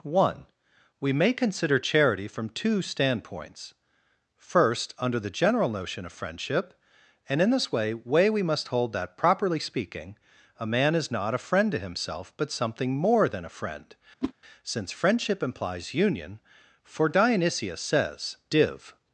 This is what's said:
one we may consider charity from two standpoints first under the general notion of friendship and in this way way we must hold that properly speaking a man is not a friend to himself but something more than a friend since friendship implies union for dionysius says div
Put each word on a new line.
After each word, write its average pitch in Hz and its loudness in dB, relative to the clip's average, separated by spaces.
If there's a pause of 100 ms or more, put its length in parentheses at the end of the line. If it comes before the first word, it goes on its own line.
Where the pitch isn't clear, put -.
one 147 2 (520)
we 139 0
may 170 4
consider 180 0
charity 117 2
from 110 -6
two 220 -2
standpoints - -4 (600)
first - 0
under 123 -2
the 101 -6
general 185 2
notion 95 -8
of 85 -14
friendship 95 -6 (560)
and 139 0
in 202 4
this 254 -2
way 110 0
way 143 2
we 214 0
must 160 -2
hold 120 0
that 90 -4
properly 175 2
speaking 98 -8 (400)
a 117 -8
man 131 2
is 160 -2
not 110 -2
a - -6
friend 202 2
to 120 -2
himself 87 -8
but 147 -6
something 127 -2
more 190 2
than 95 -6
a - -16
friend 76 -8 (680)
since - -6
friendship 208 0
implies 90 -6
union 113 0 (460)
for - 0
dionysius 170 2
says - -2 (140)
div 107 2 (200)